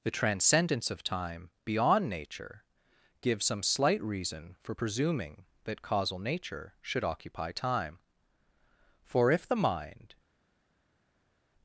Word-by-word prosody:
The - - -2
transcendence 135 - +4
of 105 -6 -8
time 90 -1 -5
beyond 115 - +3
nature 75 -4 -10 0.6
gives 115 -5 +1
some 105 -2 +1
slight 145 - +4
reason 90 -4 -6
for 110 - -7
presuming 115 - -2 0.2
that - - -7
causal 95 -2 -1
nature 155 - -6
should - - -3
occupy 80 - -5
time. 105 -8 -3 1.1
For 125 0 +4
if 165 - +2
the 255 - +1
mind 210 - -2
110 Hz, 115 wpm, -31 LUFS, 90-135 Hz, 1.1 s, transcendence